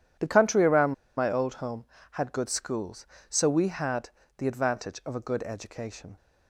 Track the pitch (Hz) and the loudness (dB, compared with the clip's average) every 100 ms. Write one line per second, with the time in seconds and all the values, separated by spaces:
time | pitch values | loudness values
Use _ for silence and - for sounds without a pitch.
0 | _ _ 160 214 220 214 170 151 143 135 | _ _ 4 4 6 4 6 6 4 0
1 | _ - 123 123 131 - 123 117 - - | _ -2 0 0 -2 -4 -8 -8 -14 -20
2 | - - 135 - 123 - - 120 92 - | -14 -6 -4 -4 -4 -6 -4 -6 -6 -12
3 | - - _ - 156 151 185 170 143 123 | -20 -20 _ 0 2 2 0 -2 -4 -4
4 | - _ _ - 131 127 131 120 - - | -6 _ _ -4 -4 0 0 0 -8 -10
5 | - 123 110 123 113 107 - - 113 - | -8 -8 -4 -4 -4 -10 -12 -10 -12 -12
6 | - 98 _ _ | -18 -20 _ _